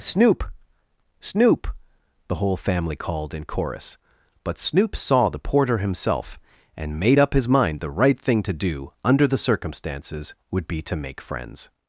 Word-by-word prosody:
"Snoop! 220 Hz, 0 st, +4 dB, 0.8 s
Snoop!" -, -, +3 dB, 0.6 s
the -, -, -2 dB
whole 100 Hz, -2 st, -1 dB
family 85 Hz, -5 st, -2 dB
called 75 Hz, 0 st, -6 dB
in 75 Hz, -1 st, -8 dB
chorus, -, -, -6 dB, 0.5 s
but -, -, -5 dB
Snoop 200 Hz, +6 st, +3 dB
saw 125 Hz, -5 st, +4 dB
the -, -, -9 dB
porter 135 Hz, -4 st, +2 dB
himself 100 Hz, -3 st, -2 dB, 0.4 s
and 75 Hz, 0 st, -7 dB
made 125 Hz, -, +5 dB
up 140 Hz, 0 st, +5 dB
his 135 Hz, -3 st, +2 dB
mind 125 Hz, -, +3 dB
the 75 Hz, -, -6 dB
right 125 Hz, -, +3 dB
thing 115 Hz, -5 st, +1 dB
to 95 Hz, -, -3 dB
do 75 Hz, -4 st, -4 dB
under 135 Hz, +4 st, +5 dB
the 135 Hz, 0 st, 0 dB
circumstances 75 Hz, +2 st, -3 dB, 0.2 s
would 95 Hz, -3 st, -3 dB
be 80 Hz, -2 st, -5 dB
to 90 Hz, -, -5 dB
make 70 Hz, -3 st, -9 dB
friends. -, -, -10 dB
95 Hz, 160 wpm, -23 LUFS, -, 0.8 s, made